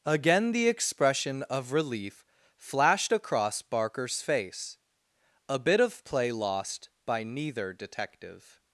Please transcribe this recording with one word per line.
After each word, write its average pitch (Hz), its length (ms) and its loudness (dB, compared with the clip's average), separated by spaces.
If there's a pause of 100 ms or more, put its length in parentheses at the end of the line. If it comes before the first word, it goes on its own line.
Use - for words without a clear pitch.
Again 170 460 4
the 233 160 2
expression 135 760 0
of 131 280 -4
relief 123 540 -2 (320)
flashed 156 560 2
across 113 480 0
Barker's 117 640 -4
face 113 560 -4 (680)
a 139 120 -2
bit 165 220 4
of 247 240 0
play 123 260 0
lost 101 600 -2 (160)
by 113 180 0
neither 117 480 -6
detective. 92 880 -12 (140)